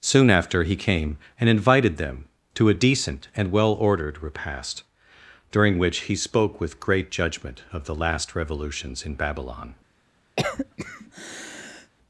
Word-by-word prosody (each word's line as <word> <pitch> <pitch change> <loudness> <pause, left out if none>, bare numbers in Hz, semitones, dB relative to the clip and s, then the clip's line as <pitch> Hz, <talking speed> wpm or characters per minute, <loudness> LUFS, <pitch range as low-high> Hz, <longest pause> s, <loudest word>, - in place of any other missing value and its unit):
Soon 135 -4 +7
after 85 -1 +3
he 100 +4 -1
came 80 -7 -1 0.2
and 115 - +2
invited 115 +1 +5
them 70 -6 -7 0.3
to 110 - +5
a - - +6
decent 130 +5 +1
and 100 -4 -1
well 105 +1 +4
ordered 80 -8 -1
repast 75 - -8 0.7
during 105 -3 +4
which 85 -1 +1
he 100 - -3
spoke 105 0 0
with - - -6
great 95 -2 0
judgment - - -4
of - - -9
the 80 - -7
last 80 -1 -2
revolutions 75 -3 -6
in 75 -2 -9
Babylon. 65 -1 -7
95 Hz, 135 wpm, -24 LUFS, 80-105 Hz, 0.7 s, Soon